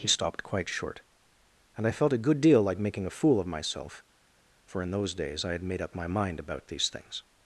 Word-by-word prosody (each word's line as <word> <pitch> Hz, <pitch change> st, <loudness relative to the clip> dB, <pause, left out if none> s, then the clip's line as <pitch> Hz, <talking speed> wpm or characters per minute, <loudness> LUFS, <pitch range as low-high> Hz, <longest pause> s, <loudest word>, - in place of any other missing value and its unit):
He -, -, -7 dB
stopped -, -, +3 dB
quite -, -, -4 dB
short, -, -, -5 dB, 0.8 s
and 110 Hz, -, -3 dB
I 115 Hz, -, +4 dB
felt 150 Hz, +3 st, +2 dB
a 125 Hz, -, +4 dB
good 145 Hz, +5 st, +2 dB
deal 155 Hz, -8 st, +9 dB
like 95 Hz, -1 st, -1 dB
making 105 Hz, -2 st, -3 dB
a 90 Hz, -, -5 dB
fool 155 Hz, -9 st, +4 dB
of 95 Hz, -, -2 dB
myself, 80 Hz, -4 st, -6 dB, 0.6 s
for 95 Hz, -, -6 dB
in 90 Hz, -, -5 dB
those 100 Hz, -1 st, -2 dB
days 80 Hz, -2 st, -4 dB
I 90 Hz, -, -3 dB
had 85 Hz, 0 st, -4 dB
made 90 Hz, 0 st, -4 dB
up 90 Hz, -, -6 dB
my 85 Hz, -2 st, -6 dB
mind 95 Hz, -3 st, -2 dB
about 75 Hz, -, -9 dB
these -, -, +1 dB
things. -, -, -10 dB
95 Hz, 235 wpm, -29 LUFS, 90-110 Hz, 0.8 s, deal